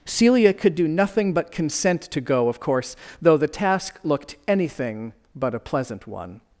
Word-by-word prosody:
Celia 235 -4 +5
could 200 -3 +1
do 175 -2 +1
nothing 195 +4 +1
but 170 0 -2
consent 170 +2 0
to 150 - -6
go, 125 -2 +1
of 120 0 -5
course, 130 -2 -2 0.3
though 165 -2 +7
the 150 +1 +1
task 190 +3 -2
looked 145 -3 -3
anything 130 - -2 0.2
but 130 -3 -3
a - - -6
pleasant 120 -4 -6
one. 90 +5 -13
155 Hz, 175 wpm, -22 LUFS, 125-190 Hz, 0.3 s, though